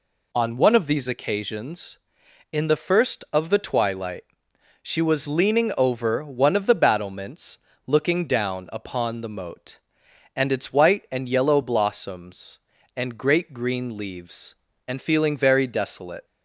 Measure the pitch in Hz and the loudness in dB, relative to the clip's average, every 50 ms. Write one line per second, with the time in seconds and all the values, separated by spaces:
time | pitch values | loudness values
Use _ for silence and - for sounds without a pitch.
0 | _ _ _ _ _ _ _ 120 117 117 117 123 147 208 233 226 165 135 151 147 | _ _ _ _ _ _ _ -2 -2 -2 2 4 4 6 6 4 2 2 -2 0
1 | 117 127 120 - - - 107 104 104 - 110 107 113 139 170 - - - - _ | 0 -2 -4 -4 -4 -4 -4 -2 -2 -4 -6 -8 -8 -8 -10 -10 -10 -10 -12 _
2 | _ _ _ _ _ _ _ _ _ _ - 151 156 156 156 147 - - 185 208 | _ _ _ _ _ _ _ _ _ _ -4 -2 2 2 0 0 2 2 4 4
3 | 233 - - - - _ - 151 160 165 196 202 - - - 123 107 101 95 95 | 4 2 0 -4 -6 _ -2 -2 2 2 0 0 0 0 0 2 2 2 0 -4
4 | 92 90 90 87 _ _ _ _ _ _ _ _ _ _ _ _ _ - - 160 | -6 -6 -8 -10 _ _ _ _ _ _ _ _ _ _ _ _ _ -4 -2 0
5 | 165 160 156 143 131 147 147 165 185 208 220 226 233 220 - - 131 127 123 113 | 2 2 2 2 0 -2 0 2 2 2 2 2 0 0 0 2 2 2 2 0
6 | 120 113 113 131 151 147 131 120 131 147 175 202 196 233 233 175 147 123 110 104 | 0 -2 -2 -2 -4 -8 0 2 2 4 4 2 2 2 4 6 6 4 4 2
7 | 104 98 98 98 98 101 92 - - - - _ _ _ _ _ _ - 135 151 | -2 -4 -6 -8 -10 -10 -8 -8 -8 -8 -10 _ _ _ _ _ _ 2 2 2
8 | - 175 170 175 175 123 131 113 104 98 95 92 92 - - 110 _ - - 127 | 2 2 -2 -2 0 0 0 0 0 -2 -4 -6 -8 -10 -12 -12 _ -6 -4 -2
9 | 117 117 117 117 113 107 107 101 90 85 - _ _ - - _ _ _ _ _ | -2 -2 -4 -6 -8 -8 -8 -8 -8 -10 -10 _ _ -18 -18 _ _ _ _ _
10 | _ _ _ _ _ _ _ 135 135 135 135 131 - - - 139 151 175 202 - | _ _ _ _ _ _ _ -2 0 0 0 -2 -2 0 4 4 6 6 4 2
11 | _ _ 131 131 131 123 123 127 131 147 147 143 127 123 120 110 104 104 101 - | _ _ -6 -6 -4 0 0 2 4 4 2 2 2 2 0 2 2 2 0 -4
12 | - 98 92 90 87 90 90 - - - - _ _ _ _ _ _ _ _ 127 | -6 -6 -8 -10 -10 -8 -8 -8 -8 -10 -14 _ _ _ _ _ _ _ _ -6
13 | 127 127 117 107 131 135 147 170 - _ 143 120 120 123 127 123 123 123 110 104 | -6 -6 -8 -2 2 2 2 2 2 _ -10 -4 -4 -2 -2 -2 -4 -6 -6 -6
14 | 104 98 92 87 87 90 - - - - - _ _ _ _ _ _ - 127 135 | -8 -8 -8 -10 -10 -10 -10 -10 -10 -12 -14 _ _ _ _ _ _ -10 -10 -6
15 | - - 156 156 156 151 147 131 139 135 131 135 135 123 110 113 101 - - - | -2 0 2 2 2 0 0 2 4 4 4 4 2 0 -2 -2 -2 -2 -4 -8
16 | 98 87 85 - _ _ _ _ | -8 -10 -10 -12 _ _ _ _